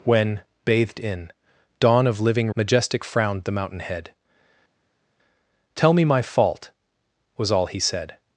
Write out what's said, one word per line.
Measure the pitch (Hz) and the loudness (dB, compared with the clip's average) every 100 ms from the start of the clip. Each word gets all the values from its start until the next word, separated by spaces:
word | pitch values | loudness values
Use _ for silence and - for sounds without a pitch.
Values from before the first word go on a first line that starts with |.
When, | 120 113 107 104 _ _ | 4 2 2 -4 _ _
bathed | - 113 110 - | 0 0 0 -4
in | 110 92 85 _ _ _ _ _ | -8 -8 -12 _ _ _ _ _
Dawn | 120 120 127 | 4 6 2
of | 104 | 0
living | 113 113 113 110 | 0 0 -2 -2
Majestic | 104 123 - 123 - | 2 2 0 -6 -4
frowned | 117 107 98 90 | -2 -2 -2 -4
the | |
mountain | 98 95 92 | -6 -6 -10
head, | - 87 80 _ _ _ _ _ _ _ _ _ _ _ _ _ _ _ _ | -8 -10 -10 _ _ _ _ _ _ _ _ _ _ _ _ _ _ _ _
"Tell | - 156 | 0 2
me | 170 | 4
my | 160 131 | 4 2
fault," | - - 98 - - _ _ _ _ _ _ - | 0 0 0 -2 -16 _ _ _ _ _ _ -8
was | 104 | -2
all | 101 90 | 0 -2
he | 98 | -4
said. | - 90 78 - _ | -6 -6 -10 -18 _